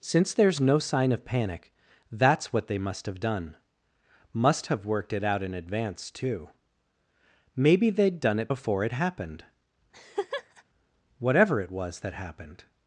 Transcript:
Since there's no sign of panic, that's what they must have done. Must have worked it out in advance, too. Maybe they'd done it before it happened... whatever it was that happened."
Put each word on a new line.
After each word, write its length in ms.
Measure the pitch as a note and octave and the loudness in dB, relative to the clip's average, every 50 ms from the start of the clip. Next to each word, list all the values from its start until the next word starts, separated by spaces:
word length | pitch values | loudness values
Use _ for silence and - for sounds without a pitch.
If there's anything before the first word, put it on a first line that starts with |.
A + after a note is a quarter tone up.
| - | -6
Since 300 | - - E3 G3 - - | 2 2 2 2 4 4
there's 260 | - G#3+ F#3+ E3 D3 | 4 4 4 4 4
no 200 | C3+ C3 C#3 D3+ | 4 4 4 2
sign 320 | - - - C3+ C3 C3 | 2 0 0 2 2 2
of 120 | B2 - - | 2 0 -2
panic, 480 | - - B2+ A2+ F#2+ E2+ - _ _ _ _ _ _ _ _ _ _ | -4 -2 -2 -2 -2 -6 -10 _ _ _ _ _ _ _ _ _ _
that's 400 | A#2 G#2 B2+ C3 D3+ D#3 - - | -2 4 4 4 4 2 -2 -2
what 160 | - A2+ G#2 | -2 -2 0
they 120 | - G#2+ G2 | 0 -4 -2
must 260 | G2 G2 F#2 - - | -2 -4 -6 -6 -8
have 140 | G#2+ F#2+ F2+ | -8 -8 -4
done. 360 | G2+ A2+ A2 F#2+ E2+ D#2+ D#2+ _ _ _ _ _ _ _ _ _ _ _ _ _ _ _ - | -4 -4 -2 -4 -6 -8 -12 _ _ _ _ _ _ _ _ _ _ _ _ _ _ _ -4
Must 340 | A2+ A#2 C3+ D#3+ - - | 2 4 4 2 2 -2
have 160 | - D#3 G#2+ G2 | -4 -4 -4 -2
worked 300 | G#2 G#2+ G#2 F#2+ _ A2 | -2 -2 -2 -2 _ -6
it 100 | G2+ G2 | -2 0
out 200 | G#2 G2+ G2+ F#2+ | 0 0 0 -2
in 100 | F#2 F#2 | -6 -6
advance, 560 | F2+ E2+ E2+ G2 A2 A2+ G#2 F2 - - - | -8 -8 -6 -4 -4 -4 -4 -8 -10 -14 -16
too. 400 | _ - C3 C3 A#2 F2 D#2 - _ _ _ _ _ _ _ _ _ _ _ _ _ _ _ _ _ _ _ _ _ | _ -8 -6 -6 -6 -6 -10 -16 _ _ _ _ _ _ _ _ _ _ _ _ _ _ _ _ _ _ _ _ _
Maybe 340 | B2+ C3 D3 F3 F#3+ A3+ A3+ | 2 4 6 6 6 4 2
they'd 300 | F#3+ G3+ G3+ G3 F3+ D#3+ | 2 2 2 2 2 2
done 200 | - A2+ G#2 G#2+ | 0 0 2 0
it 120 | A2+ | -2
before 380 | - C#3 B2 - A2+ G#2 F#2+ G2+ | -2 -4 -4 -2 -2 0 0 0
it 80 | A#2 | -2
happened... 520 | A#2+ B2+ E3+ F#3 F3+ - F#2+ E2 D#2 D#2+ - _ _ _ _ _ _ _ _ _ _ - - - - - F#4+ _ - C5+ - _ _ - _ _ _ _ _ _ _ _ _ _ _ | -2 -2 -2 -2 -4 -6 -10 -10 -10 -14 -18 _ _ _ _ _ _ _ _ _ _ -20 -20 -10 -8 -8 -8 _ -10 -10 -10 _ _ -20 _ _ _ _ _ _ _ _ _ _ _
whatever 420 | _ A#2+ B2 C3 E3+ G#3+ G3 D3+ G#2+ | _ 0 2 4 4 4 4 2 -2
it 120 | F#2 F2 | -2 -4
was 280 | F#2 F#2+ F#2 F2 E2+ - | -6 -6 -6 -6 -6 -8
that 140 | - G2 E2+ | -10 -10 -8
happened." 500 | - F#2+ E2+ D#2+ - E2 D2+ D2+ - - _ _ _ _ | -8 -12 -12 -12 -14 -18 -18 -18 -20 -20 _ _ _ _